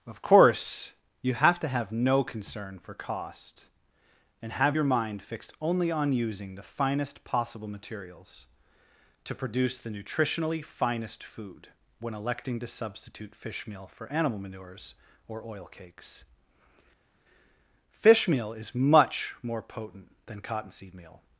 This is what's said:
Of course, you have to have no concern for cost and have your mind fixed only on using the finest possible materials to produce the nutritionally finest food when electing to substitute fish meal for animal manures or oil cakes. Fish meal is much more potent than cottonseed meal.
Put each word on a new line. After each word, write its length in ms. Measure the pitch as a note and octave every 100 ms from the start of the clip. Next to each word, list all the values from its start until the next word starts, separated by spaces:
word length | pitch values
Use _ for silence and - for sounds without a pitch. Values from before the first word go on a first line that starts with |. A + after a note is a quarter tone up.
| -
Of 160 | A2
course, 680 | - G3 C3+ A2 - - - _ _ _
you 140 | B2+
have 240 | A#2+ D3+ F3+
to 80 | D3
have 240 | B2+ G2+
no 320 | A2+ B2+ C3+
concern 560 | B2+ A2+ G2+ G#2+ G2 F#2+
for 160 | -
cost 720 | G2 - G#2 E2 - - - - _ _ _ _ _ _ _
and 120 | A2+
have 260 | - C#3
your 100 | D3+
mind 380 | C#3+ B2 A2 G#2
fixed 320 | - A2+ - -
only 280 | D#3 F3+ E3+
on 220 | D#3 C#3+
using 440 | B2+ A#2 G2 G2 F#2+
the 60 |
finest 640 | - - C3+ C#3 C#3 -
possible 440 | - B2+ A#2 A2 G#2
materials 760 | G2+ - G#2+ F#2 F2 F#2 - - _ _ _ _ _ _ _
to 100 | -
produce 440 | B2+ B2 A#2 B2+ -
the 120 | A#2
nutritionally 720 | G#2 G2+ - D3 - D#3+ E3
finest 640 | - - A#2+ A#2 A2+ -
food 440 | - - G#2 D#2+ - _ _ _
when 140 | A#2
electing 480 | G#2+ A2 A#2+ - A#2+
to 60 | A#2
substitute 680 | - A2 G2+ - - G#2
fish 320 | - A#2+ - -
meal 220 | G2 F#2+
for 220 | - A2
animal 260 | D3+ D3+ G#2+
manures 560 | G2 F#2+ F#2 F#2+ - - _ _ -
or 140 | A2 A2
oil 180 | G#2
cakes. 600 | F2 - F2+ - - - - _ _ _ _ _ _ _ _ _ _ _ _ _ _ _ _ _
Fish 320 | A3 A3+ -
meal 240 | C3+ G#2+
is 240 | A2+ G#2+ B2
much 580 | C#3 D#3 C3+ - - -
more 200 | A#2+ A#2
potent 460 | - - G#2+ G2 F2+ _ -
than 160 | G2+
cottonseed 520 | - A2 G#2 - F#2+
meal. 300 | F2+ E2 E2 _